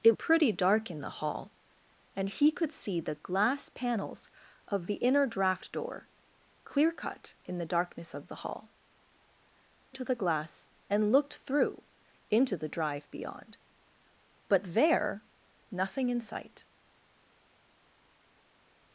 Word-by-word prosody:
It 230 -1 +9
pretty 315 +1 +4
dark 200 +2 +3
in 155 - -7
the - - -8
hall 150 -1 -4 0.6
and 195 0 -1
he 290 +9 +5
could 315 0 -2
see 190 - +2
the 155 - -3
glass 205 - +2
panels 240 -5 -2 0.4
of 200 -5 -2
the 205 - 0
inner 275 +3 +4
draft 190 -5 0
door, - - -6 0.5
clear 305 +3 +3
cut - - -8
in 180 -1 -5
the 170 - -2
darkness 170 0 -1
of - - -9
the - - -10
hall. - - -8 1.2
To 265 -1 -6
the 255 -1 0
glass 165 -7 -1 0.2
and 210 +1 +3
looked 285 +4 +4
through 285 +2 0 0.5
into 220 -3 +4
the 155 - -4
drive 145 -2 -3
beyond, - - -9 0.9
but 190 -3 +3
there 320 +8 +3 0.5
nothing 195 +7 -1
in 245 -1 0
sight. 230 - -5
210 Hz, 130 wpm, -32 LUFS, 175-260 Hz, 1.2 s, It